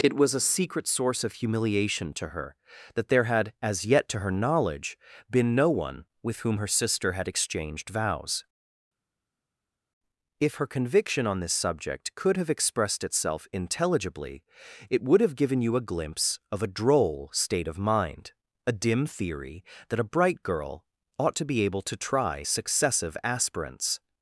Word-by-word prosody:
It 145 - +4
was 140 -1 +5
a 135 - +3
secret 175 -4 +1
source 125 -2 +2
of 110 -3 -3
humiliation 105 -7 -1
to - - -6
her - - -9 0.4
that 115 - -3
there 125 -2 +6
had 110 -2 +1
as 105 -3 -2
yet 140 +6 +4
to 110 - -2
her 100 -1 -3
knowledge 105 - 0 0.3
been 120 -2 +3
no 140 +6 +5
one 75 - -3 0.2
with 115 0 -4
whom 110 -3 -1
her 105 0 -4
sister - - +3
had - - -5
exchanged 75 0 -2
vows; 110 -2 -2 1.9
if 150 0 0
her 145 - 0
conviction 135 - +1
on 95 -2 -1
this 85 -1 0
subject 80 -5 -2
could 190 0 +1
have 170 -4 0
expressed - - +1
itself 75 0 -1
intelligibly 95 - -2 0.5
it 375 -2 +2
would 210 - +6
have 155 - +1
given 135 -3 +2
you 115 0 +1
a 125 -3 -1
glimpse 80 -3 0
of - - -4
a - - +1
droll 95 - +2
state 85 - +1
of 80 +3 -7
mind 105 -5 -1 0.3
a 125 - +2
dim 115 +5 +1
theory 85 - -8 0.2
that 115 0 -1
a 110 -3 -3
bright 180 0 +3
girl - - -5 0.3
ought - - +1
to 165 - -2
be 130 -7 +1
able 100 -1 0
to - - -5
try - - -1
successive - - +2
aspirants. - - -1
115 Hz, 165 wpm, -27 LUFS, 95-140 Hz, 1.9 s, there